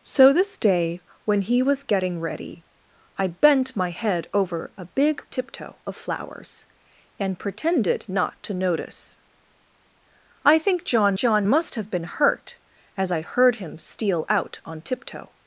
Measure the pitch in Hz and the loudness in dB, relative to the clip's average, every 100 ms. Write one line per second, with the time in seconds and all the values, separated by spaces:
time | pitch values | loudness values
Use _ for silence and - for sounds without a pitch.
0 | - - 269 285 392 - 214 180 165 175 | -2 6 6 6 0 2 2 2 0 -4
1 | _ - - 202 190 247 254 269 - 196 | _ -8 0 0 2 2 2 0 0 0
2 | 185 175 160 156 - 170 _ _ _ _ | 0 -4 -6 -6 -10 -12 _ _ _ _
3 | _ - 190 175 294 277 254 202 180 170 | _ -4 -4 4 4 4 0 -2 -4 -2
4 | 226 175 - 202 180 165 - - 175 - | -2 -2 0 0 0 -4 -8 -12 -6 2
5 | 294 294 - - 247 - - - - 190 | 2 0 -4 -6 -6 -12 -12 -10 -10 -8
6 | - 165 78 - - - - _ _ _ | -6 -6 -6 -10 -8 -10 -12 _ _ _
7 | _ _ 196 185 202 - 320 349 196 143 | _ _ -4 -2 -6 -2 0 2 2 0
8 | - 190 165 - - 180 185 165 - - | 0 -2 -2 -4 -6 -2 0 0 -4 -8
9 | - - _ _ _ _ _ _ _ _ | -8 -10 _ _ _ _ _ _ _ _
10 | _ _ _ _ 277 320 392 359 - 226 | _ _ _ _ 4 4 2 -2 0 2
11 | 202 190 240 214 196 285 339 240 214 175 | 2 2 2 2 2 2 0 -4 -4 -6
12 | 165 - 392 - - - _ _ _ - | -6 0 0 0 -12 -20 _ _ _ -4
13 | 185 165 160 - 254 220 175 156 - - | -2 -2 -4 2 2 2 -8 -6 -6 -2
14 | 208 170 - 202 - - - 160 - 254 | 0 0 0 -2 -2 -12 -12 -10 -6 -6
15 | - - - _ | -6 -12 -14 _